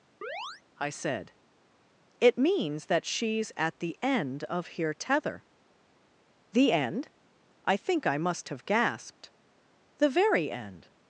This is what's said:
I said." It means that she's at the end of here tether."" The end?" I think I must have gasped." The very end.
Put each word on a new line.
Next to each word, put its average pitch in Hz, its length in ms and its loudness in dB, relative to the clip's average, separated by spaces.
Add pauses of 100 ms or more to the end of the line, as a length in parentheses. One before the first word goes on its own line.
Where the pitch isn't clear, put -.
(760)
I 143 120 -4
said." 131 420 -6 (880)
It 240 180 6
means 240 500 0
that 170 180 2
she's 220 500 -2
at 160 240 -2
the 170 220 -6
end 151 420 -2
of - 320 -6
here 160 180 -2
tether."" 262 520 -2 (1040)
The 247 220 6
end?" 151 340 0 (580)
I 196 120 2
think 339 280 -2
I 143 120 2
must 170 320 -2
have 135 160 -8
gasped." 202 680 -2 (680)
The 294 100 4
very 254 420 2
end. 98 380 -10 (200)